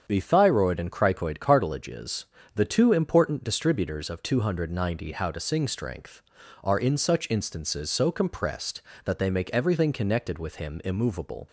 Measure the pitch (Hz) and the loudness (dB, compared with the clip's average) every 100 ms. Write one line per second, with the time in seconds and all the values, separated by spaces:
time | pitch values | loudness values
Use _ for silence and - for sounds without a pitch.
0 | - 101 - 170 202 117 92 87 85 - | 0 -2 4 6 6 6 2 0 -4 2
1 | 98 95 82 78 - 139 87 69 58 60 | 2 2 -4 -4 4 4 4 -4 -8 -12
2 | 57 - - _ - - 104 - 240 170 | -10 -10 -12 _ -10 0 2 4 6 4
3 | 156 165 165 147 - - 165 127 82 78 | 4 4 4 -2 -4 0 0 2 -2 -4
4 | - 85 - 131 107 87 82 87 90 82 | -8 -10 0 0 0 -2 -2 -2 -2 -4
5 | 82 - 90 82 - 156 143 - 65 60 | -8 -4 -4 -4 -4 -2 -2 -4 -8 -10
6 | - - _ _ - - - 98 123 143 | -16 -20 _ _ -20 -8 -2 0 2 0
7 | - 170 - 110 - 82 78 71 76 - | 0 0 0 -4 -2 -8 -6 -6 -4 0
8 | 143 - 190 - 76 - - - - - | 0 0 -4 -2 -6 -6 -10 -12 -18 -10
9 | - 92 95 92 87 117 156 165 156 - | -6 -2 0 0 0 -2 0 2 0 0
10 | 101 113 - 80 80 - 78 78 92 95 | 0 0 -2 -6 -8 -8 -8 -6 -4 0
11 | 120 87 76 55 - | 0 -2 -8 -10 -12